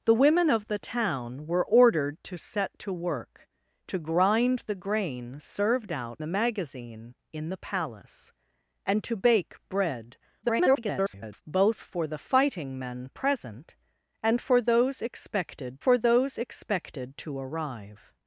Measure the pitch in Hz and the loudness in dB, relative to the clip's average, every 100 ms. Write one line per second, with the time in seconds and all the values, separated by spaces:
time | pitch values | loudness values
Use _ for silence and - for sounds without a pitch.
0 | - 226 277 330 330 226 214 208 - 233 | 4 6 6 6 4 2 0 -6 -4 -2
1 | 214 135 120 131 151 175 - 233 247 165 | -2 -2 -6 -8 -2 -2 4 8 8 6
2 | 143 151 - 175 - 208 196 _ - 180 | -2 -4 -10 -10 -6 -4 -4 _ -6 -4
3 | 175 135 - _ _ _ _ _ - 180 | -2 -2 -6 _ _ _ _ _ -6 -6
4 | 151 165 190 220 247 254 - 196 196 214 | 0 4 4 4 2 0 -4 -6 -2 -2
5 | 185 127 120 143 - - 208 247 208 143 | -2 -4 -8 -10 -10 -2 0 0 -2 -6
6 | 120 120 156 190 240 208 156 127 120 110 | -6 -6 -4 0 0 -2 -6 -8 -10 -12
7 | 117 - _ 156 156 185 - 190 151 107 | -14 -18 _ -6 -6 -6 -6 -4 -4 -8
8 | - - - _ _ _ _ _ - 208 | -16 -16 -18 _ _ _ _ _ -2 -2
9 | - 214 240 226 - - _ 185 180 123 | -2 0 4 2 0 -16 _ -2 -2 -4
10 | 113 - _ _ 233 226 339 262 220 143 | -10 -20 _ _ -2 2 4 4 2 -2
11 | 196 98 110 - - 180 202 226 - 175 | -2 -4 -12 -12 -2 4 4 2 -6 -4
12 | 156 151 - 254 277 - 139 131 127 123 | -4 -6 0 2 2 -2 -6 -6 -6 -8
13 | 127 - 277 277 123 107 - _ _ _ | -10 -4 -2 -2 -6 -14 -18 _ _ _
14 | _ _ 220 233 - 247 233 233 254 269 | _ _ 0 0 4 2 4 4 2 0
15 | - - - 202 165 - 127 131 - 247 | -6 -6 -4 -4 -4 -8 -10 -2 2 4
16 | 233 240 269 - 269 - - 185 - - | 6 4 2 -4 -6 -8 -4 -4 -4 -8
17 | 127 - 160 135 131 160 151 117 101 104 | -8 -8 -6 -6 -4 -4 -4 -6 -12 -16
18 | _ _ | _ _